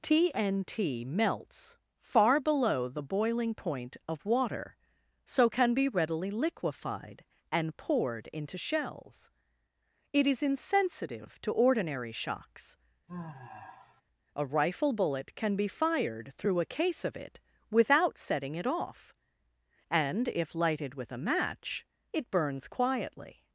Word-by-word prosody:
T 320 +1 +4
N 195 -2 0
T 145 - -2
melts 225 - -2 0.2
far 250 +7 +5
below 255 - +2
the 145 +4 -6
boiling 225 - 0
point 135 - -6
of 160 +1 -6
water 240 +3 0 0.5
so 250 -3 +5
can 240 +1 +3
be 270 +1 +4
readily 170 - 0
liquefied 280 +11 -4 0.3
and 160 -2 0
poured 125 - -1
into 155 +3 -8
shells. 310 - -3 0.8
It 285 -1 +5
is 275 -1 +3
insensitive 350 +7 0
to - - -1
ordinary 170 - +2
shocks. 110 - -6 1.6
A 145 - 0
rifle 155 - +1
bullet 145 - -1
can 210 -2 0
be 205 +1 +1
fired 140 - -1
through 190 0 +1
a 170 - 0
case 340 +2 -1
of - - -3
it - - -12 0.3
without 280 +10 +6
setting 140 +2 -2
it 175 - -5
off, - - -4 0.8
and 170 - +2
if 170 -7 -2
lighted 155 -5 0
with 125 -1 -8
a 120 - -7
match 360 - -1 0.3
it 310 -7 -3
burns 145 -7 0
quietly. 255 +1 -3
200 Hz, 125 wpm, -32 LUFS, -, 1.6 s, without